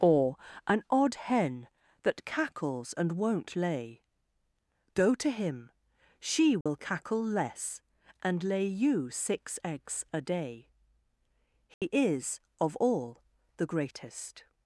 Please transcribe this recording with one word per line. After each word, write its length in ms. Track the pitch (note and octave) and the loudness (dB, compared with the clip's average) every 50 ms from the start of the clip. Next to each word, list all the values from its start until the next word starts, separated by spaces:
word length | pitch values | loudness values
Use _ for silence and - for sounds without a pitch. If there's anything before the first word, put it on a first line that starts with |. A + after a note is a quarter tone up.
Or 340 | F#3 E3+ D#3+ C#3+ C3+ B2+ C3+ - - - - - _ | 8 8 8 8 6 2 0 -6 -18 -20 -20 -8 _
an 180 | - G3+ G#3+ - _ | 2 2 2 2 _
odd 240 | C4 C4 C#4 C#4 A#3+ | 4 4 4 4 2
hen 540 | - - - B3+ A#3+ F3+ C3+ B2+ B2 B2 - _ _ _ _ _ _ | -2 -4 0 2 2 2 0 -2 -6 -12 -16 _ _ _ _ _ _
that 240 | - C#3+ C#3 - _ | -2 -2 -2 -2 _
cackles 680 | - - G3+ G#3+ - _ - E3 C#3+ C3 B2 A#2+ - - | -6 -4 -2 -4 -4 _ -4 -4 -2 -4 -4 -6 -8 -4
and 180 | - F3 E3 | -2 -2 0
won't 440 | E3+ F3+ G#3+ A3+ A3+ E3+ - - - | 0 0 -2 0 0 -2 -4 -6 -4
lay, 460 | F3 F3 F3 D#3+ C3 A#2 A2+ A#2 _ _ _ _ _ _ _ _ _ _ _ _ _ _ _ _ _ _ _ _ | -2 -2 -2 -2 -4 -6 -10 -14 _ _ _ _ _ _ _ _ _ _ _ _ _ _ _ _ _ _ _ _
go 180 | - F#3 G#3+ B3+ | 4 4 4 4
to 160 | - - D4+ | 2 0 -2
him; 420 | B3 G#3+ G#3 E3+ C3+ A#2+ A#2 A#2+ _ _ _ _ _ _ _ _ _ _ | 0 0 -2 -2 -4 -6 -12 -16 _ _ _ _ _ _ _ _ _ _
she 380 | - - - - D#4+ D#4 C4 | -6 -2 2 4 6 6 6
will 180 | D#3+ - D3+ D3 | 4 2 -2 -2
cackle 480 | - - - G3 E3+ _ - A3 A3+ A3+ | -2 -4 -6 -6 -6 _ -2 -2 0 0
less, 600 | A3 G#3+ G3+ D3+ A#2 - - - - - - _ _ _ _ _ - - _ - | 0 0 0 0 -2 -4 -8 -8 -8 -8 -10 _ _ _ _ _ -20 -16 _ -2
and 200 | F#3 F3+ F3 F3 | 0 0 0 0
lay 220 | F#3+ G3 F#3+ G3 | 0 0 0 0
you 460 | G3 F#3+ F#3+ B3 D4 C4+ F3+ C3 B2 | -2 0 2 2 2 2 2 -2 -4
six 480 | - - - - G3+ - _ - - - - | -6 -6 -2 -2 -2 -2 _ -10 -10 -6 -6
eggs 400 | E3+ D#3 C#3 _ - - - - _ | -6 -6 -6 _ -10 -10 -10 -8 _
a 80 | - D#3 | -6 -6
day. 480 | C3+ - F3+ F3+ D#3 B2+ A#2 A#2 A#2+ _ _ _ _ _ _ _ _ _ _ _ _ _ _ _ _ _ _ _ _ | -2 -2 -4 -2 -4 -6 -10 -12 -18 _ _ _ _ _ _ _ _ _ _ _ _ _ _ _ _ _ _ _ _
He 220 | _ - _ F#3+ - | _ -8 _ -6 -2
is, 480 | - C#4 C#4 G3+ D3+ C3 - - - - _ _ _ _ | 0 2 2 2 2 0 -2 -6 -10 -10 _ _ _ _
of 160 | E3+ D#3 D#3+ | -2 -2 0
all, 400 | - D3 D3+ A#3 C#3+ B2 A#2+ A#2 _ _ _ _ _ _ _ _ | 0 2 2 2 0 -2 -6 -12 _ _ _ _ _ _ _ _
the 100 | - E3+ | -4 -2
greatest." 800 | D3+ E3+ D#3+ C#3+ C3 - - - A#2 - - - - - - - _ _ _ _ | 0 0 -2 -2 -2 -6 -14 -16 -14 -14 -14 -14 -14 -16 -20 -20 _ _ _ _